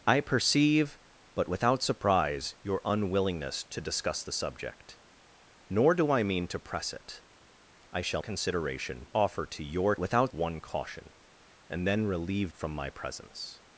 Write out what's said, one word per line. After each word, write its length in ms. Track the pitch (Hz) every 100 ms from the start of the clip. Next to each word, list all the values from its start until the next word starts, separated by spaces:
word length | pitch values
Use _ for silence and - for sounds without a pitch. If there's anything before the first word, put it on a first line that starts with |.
| -
"I 120 | 135
perceive, 760 | - 127 - 147 151 151 147 - - - -
but 120 | - 87
without 360 | 90 120 131
surprise, 720 | - 131 104 95 76 73 69 -
your 180 | 98 95
unwillingness 760 | - 104 101 98 95 85 69 -
to 140 | - -
discuss 440 | 80 - - 76
the 80 | -
subject; 680 | - 78 62 62 - - - - - - - - - -
nor 240 | 98 143
do 160 | 175 151
I 140 | 131
mean 240 | 101 92 87
to 120 | 85
press 320 | - 85 -
it: 300 | - - - - - - - - - -
I 80 | 90
shall 220 | 87 80
consideration 880 | 92 95 - 87 73 65 - 65 67
offer 320 | 110 101 - 78
to 180 | -
your 320 | 73 85 98 104
without 360 | 90 120 131
one 300 | 76 82 80
caution, 480 | - 76 67 - - - - - - - -
and 180 | 87 92
then 200 | 104 107
relieve 480 | 90 85 98 95
from 240 | - 80
my 160 | 76 69
presence. 720 | - 65 - - - - - -